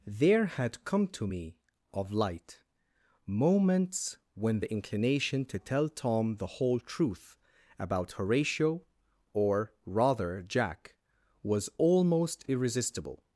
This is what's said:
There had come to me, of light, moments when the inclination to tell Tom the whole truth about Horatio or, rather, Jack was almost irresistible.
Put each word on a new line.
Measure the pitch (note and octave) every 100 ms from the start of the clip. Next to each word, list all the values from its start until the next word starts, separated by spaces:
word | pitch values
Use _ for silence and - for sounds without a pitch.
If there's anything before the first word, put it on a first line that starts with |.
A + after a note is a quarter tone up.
There | - G#2 D#3 A3
had | G3+ - A#2+ -
come | - G3 G3
to | - G2+
me, | F#2 D#2+ - _ _ _
of | G2 G2
light, | G#2 G#2 E2+ - - _ _ _ _ _ _ -
moments | G2+ D3 G3+ F#3+ F#3 F#3 - - - _
when | - A2 A2
the | -
inclination | G#2+ - G#2 A#2+ C#3 - C3+ C3
to | -
tell | - C3+ D3+
Tom | - B2 A2+ A2+
the | G#2 F2+
whole | - B2+ B2
truth | - - D3+ F2+ - - _ _ _ -
about | F#2 F#2+ F2+
Horatio | - F#2+ B2+ D3 - D#3 E3 _ _ _ _ _
or, | G#2 G2+ G2+ G#2+ _ -
rather, | G2+ B2+ A#2+ F2 F#2+
Jack | F2 B2+ G#2 D#2 - _ _ _ _ _
was | G2+ G#2 - -
almost | D#3+ F#3 F3+ E3 E3+ - -
irresistible. | B2+ C3 B2 A#2 - D2+ - _